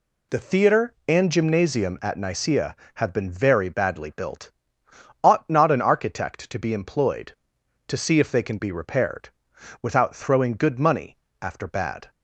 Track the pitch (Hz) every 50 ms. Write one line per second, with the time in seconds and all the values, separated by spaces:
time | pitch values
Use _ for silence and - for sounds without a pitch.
0 | _ _ _ _ _ _ - 120 - - - 190 202 202 208 220 233 240 _ _
1 | _ - 160 175 190 180 151 175 160 156 160 165 175 156 127 120 98 90 92 -
2 | - 104 - 92 98 95 90 - - 165 147 120 82 73 - _ - _ _ -
3 | 117 98 - 107 98 95 90 90 127 135 131 107 92 92 85 101 98 95 87 78
4 | 78 76 - - 92 73 - - - - _ _ _ _ _ _ _ _ - -
5 | - - _ _ - 175 208 - _ - 160 151 156 160 147 123 98 117 156 -
6 | - 107 - - 95 - - - - _ - 110 101 113 110 101 95 - - 147
7 | 139 113 73 57 - - _ _ _ _ _ _ _ _ _ _ _ - - 120
8 | - - 165 156 143 - - 123 107 - 110 101 - 101 87 85 82 - - 135
9 | 113 - - - - - _ _ _ _ _ _ - - - _ - 120 - 131
10 | 120 - - - - - 135 131 131 120 117 104 - 156 123 120 147 165 143 92
11 | 73 - _ _ _ _ _ _ - 92 - - 101 90 - 98 90 73 - -
12 | - - _ _